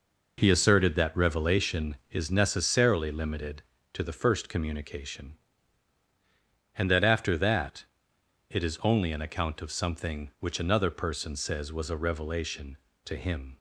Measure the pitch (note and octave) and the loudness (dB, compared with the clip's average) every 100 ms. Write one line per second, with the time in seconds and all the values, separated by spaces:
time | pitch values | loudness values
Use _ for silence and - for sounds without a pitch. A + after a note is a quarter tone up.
0 | _ _ _ - G2 F2+ - G2+ F2+ E2 | _ _ _ 2 6 6 8 6 6 4
1 | D#2+ F2 F2 D#2+ D#2+ G2 - E2+ D#2 C#2+ | 0 2 2 2 2 2 0 -2 -4 -8
2 | _ F#2 E2 F#2+ G2+ F#2+ E2 - B2 F2+ | _ -6 0 2 2 2 0 4 4 4
3 | D#2 D2+ D#2 D#2 D2 D2 _ _ _ - | -2 -4 -4 -4 -6 -10 _ _ _ -6
4 | F2 - B2 G2 - F2+ D#2 D2+ C#2+ D2+ | -6 0 0 0 -2 -4 -4 -6 -8 -12
5 | C#2+ - C2+ D2+ _ _ _ _ _ _ | -10 -14 -16 -18 _ _ _ _ _ _
6 | _ _ _ _ _ _ _ - F#2+ F2+ | _ _ _ _ _ _ _ -2 2 4
7 | G#2 A2+ - D#2+ G2 G#2+ C#2 - - _ | 6 4 2 0 2 0 -2 -10 -20 _
8 | _ _ _ _ _ G2+ E2+ D#2+ G#2+ A2+ | _ _ _ _ _ -4 -4 0 2 2
9 | F2 D2+ D2+ - E2 D#2 D2+ - F2 E2 | 2 -2 -6 -4 -4 -4 -8 -4 -4 -4
10 | E2+ D2+ C#2+ _ F2 - E2+ G#2+ F#2 - | -6 -6 -10 _ -6 -4 0 2 2 -2
11 | E2+ D2+ D#2+ D2 - D2+ D2 D#2 D#2+ D#2+ | -6 -4 -8 -6 -4 -4 -4 -6 -4 -2
12 | E2 D#2+ D#2 E2+ D#2 - C#2 C#2 _ _ | -2 -2 -4 -4 -4 -8 -12 -14 _ _
13 | - B1+ F2+ D#2 C2 - | -10 -6 -4 -4 -8 -16